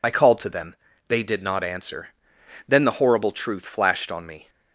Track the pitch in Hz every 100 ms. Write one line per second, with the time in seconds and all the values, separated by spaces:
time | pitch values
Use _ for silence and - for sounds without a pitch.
0 | 117 - 139 117 101 87 82 _ _ _
1 | _ 117 110 104 95 95 90 90 - -
2 | - _ _ _ _ - - 139 135 -
3 | 131 113 104 - - 98 - - 98 90
4 | - 85 82 78 _ _ _